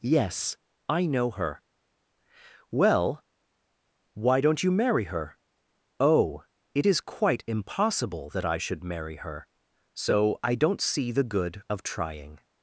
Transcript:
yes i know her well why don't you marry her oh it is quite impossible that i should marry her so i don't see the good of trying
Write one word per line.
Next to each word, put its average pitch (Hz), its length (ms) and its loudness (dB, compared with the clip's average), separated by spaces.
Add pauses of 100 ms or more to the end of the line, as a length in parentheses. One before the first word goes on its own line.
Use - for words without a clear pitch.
yes 120 560 0 (320)
i 175 160 2
know 123 260 0
her 82 300 -4 (1080)
well 131 520 2 (880)
why 127 280 2
don't 156 220 2
you 180 80 4
marry 185 340 2
her 80 320 -6 (640)
oh 120 440 4 (300)
it 147 140 2
is 196 160 4
quite - 460 -2
impossible 110 800 -2
that 87 160 -2
i 82 120 2
should 85 280 -6
marry 80 320 -6
her 78 300 -10 (460)
so 107 500 2
i 120 120 0
don't 151 260 2
see 123 300 -2
the 131 140 2
good 98 440 -2
of 104 140 -4
trying 76 560 -6 (240)